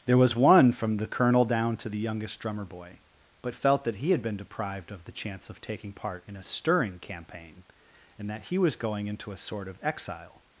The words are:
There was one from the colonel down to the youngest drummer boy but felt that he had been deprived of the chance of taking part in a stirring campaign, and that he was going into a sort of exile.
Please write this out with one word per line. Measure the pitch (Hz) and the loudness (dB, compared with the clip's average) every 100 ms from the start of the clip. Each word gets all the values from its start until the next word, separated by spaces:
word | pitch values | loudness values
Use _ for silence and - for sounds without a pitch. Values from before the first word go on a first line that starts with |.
There | - 127 | 6 6
was | 127 | 6
one | 117 135 185 127 | 6 8 10 8
from | 117 110 107 | 6 0 0
the | 107 | -2
colonel | - 123 123 | 2 4 4
down | 117 117 117 113 | 4 2 0 -2
to | 113 | -4
the | 104 | -4
youngest | 110 110 107 - | -4 -4 -6 -6
drummer | 110 104 | -6 -6
boy | 95 90 87 98 _ _ _ _ | -8 -12 -14 -18 _ _ _ _
but | 123 | -8
felt | 117 139 139 | 0 2 2
that | 117 104 | 0 -4
he | 147 | 0
had | 160 | 0
been | 110 101 | 0 -6
deprived | 98 - 101 98 87 | -8 -6 -6 -6 -10
of | 95 | -14
the | 85 | -12
chance | - 107 98 - | -10 -10 -10 -12
of | 98 | -12
taking | - 107 104 | -10 -8 -10
part | 98 107 90 - | -8 -8 -8 -12
in | |
a | 101 | -12
stirring | - - - 175 110 87 | -8 -4 0 2 0 -6
campaign, | - 87 82 87 82 90 - _ _ - - - | -12 -12 -12 -16 -16 -20 -20 _ _ -20 -20 -10
and | 104 | -8
that | 110 | -8
he | - 185 | -4 0
was | 175 | 0
going | - 113 104 104 | 0 -4 -4 -4
into | 104 - | -6 -8
a | 98 | -10
sort | - 104 95 | -8 -8 -8
of | 90 | -6
exile. | 147 156 - 85 85 - _ _ | -6 -4 -8 -8 -14 -20 _ _